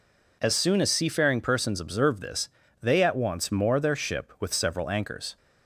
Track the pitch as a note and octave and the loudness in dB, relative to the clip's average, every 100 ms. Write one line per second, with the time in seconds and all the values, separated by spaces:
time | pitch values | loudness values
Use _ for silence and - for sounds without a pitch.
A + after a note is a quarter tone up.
0 | _ _ _ _ A#2 - E3+ G3 C#3+ - | _ _ _ _ 0 2 2 2 2 2
1 | D#3+ - D3 B2 A2+ B2+ - F#2+ E2 F#2+ | 0 2 2 2 0 0 0 -4 -4 2
2 | D3 G#2+ - - - _ _ _ A2+ E3 | 2 0 -6 -8 -8 _ _ _ 0 2
3 | F3 B2+ A2+ F2 - G2 G#2 C3+ D3+ D3 | 2 2 -2 -2 -2 0 2 2 0 -2
4 | - D2+ - - F#2+ - E2+ E2 D#2 G#2 | -2 -6 -6 -8 -4 -2 -2 -2 -2 -2
5 | G2+ - - - _ _ | -4 -8 -12 -14 _ _